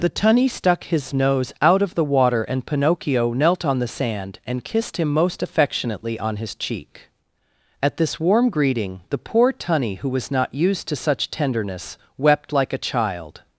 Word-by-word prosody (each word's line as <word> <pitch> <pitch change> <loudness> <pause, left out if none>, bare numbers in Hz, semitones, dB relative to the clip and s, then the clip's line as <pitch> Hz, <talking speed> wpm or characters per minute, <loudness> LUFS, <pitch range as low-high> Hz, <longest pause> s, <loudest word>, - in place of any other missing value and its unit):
The 175 - +2
Tunny 225 +7 +4
stuck 180 -8 0
his 150 -5 -2
nose 135 -1 +1
out 185 +6 +6
of 195 - -3
the 165 - +1
water 130 -5 +3
and 130 +3 -4
Pinocchio 140 -5 +1
knelt 165 +8 +2
on 135 -4 +1
the 125 -1 -1
sand 105 -7 -5
and 125 +1 -4
kissed 225 +1 -3
him 165 -4 0
most 165 +4 +1
affectionately 115 - -1
on 110 -1 -3
his 110 -1 -7
cheek. - - -8 0.7
At 145 - 0
this 160 -2 0
warm 210 +10 +4
greeting, 120 - -1
the - - -2
poor 240 +3 +3
Tunny, 140 - -2
who 135 - -5
was 130 +1 -3
not 130 -2 0
used 180 +6 0
to 150 - -2
such 145 +1 -1
tenderness, 115 - -4 0.2
wept 150 +1 +2
like 135 -2 +1
a 135 - -2
child. 95 - -3
140 Hz, 180 wpm, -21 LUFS, 120-165 Hz, 0.7 s, out